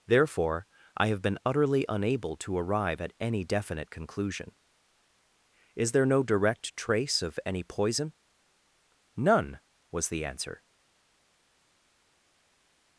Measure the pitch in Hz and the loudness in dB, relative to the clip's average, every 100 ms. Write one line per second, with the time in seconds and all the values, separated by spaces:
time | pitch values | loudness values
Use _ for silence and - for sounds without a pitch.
0 | - 120 151 - 82 82 - _ - - | 6 4 4 2 0 0 -6 _ -18 -2
1 | 107 104 101 98 127 143 143 139 131 107 | 0 2 0 0 0 2 2 2 0 0
2 | 101 131 90 76 - 90 87 104 95 80 | 0 -2 -4 -8 -4 -2 0 0 0 -2
3 | 85 _ 113 110 87 104 - 78 73 - | -6 _ -4 -2 0 -2 -2 -8 -8 -12
4 | 78 - 101 - - _ _ _ _ _ | -10 -4 -4 -4 -12 _ _ _ _ _
5 | _ _ _ _ _ _ _ - 117 135 | _ _ _ _ _ _ _ -4 2 4
6 | 131 135 123 104 104 113 - - - 110 | 4 4 4 4 4 0 -8 -10 -2 0
7 | 139 - 85 - - 92 - - 104 117 | 0 -2 -2 -6 -4 -6 -6 0 0 0
8 | 156 _ _ _ _ _ _ _ _ _ | -4 _ _ _ _ _ _ _ _ _
9 | _ - 151 214 73 71 _ _ _ 85 | _ 0 4 4 2 -10 _ _ _ -6
10 | - 80 73 65 - - _ _ _ _ | -4 -4 -4 -6 -10 -12 _ _ _ _
11 | _ _ _ _ _ _ _ _ _ _ | _ _ _ _ _ _ _ _ _ _
12 | _ _ _ _ _ _ _ _ _ | _ _ _ _ _ _ _ _ _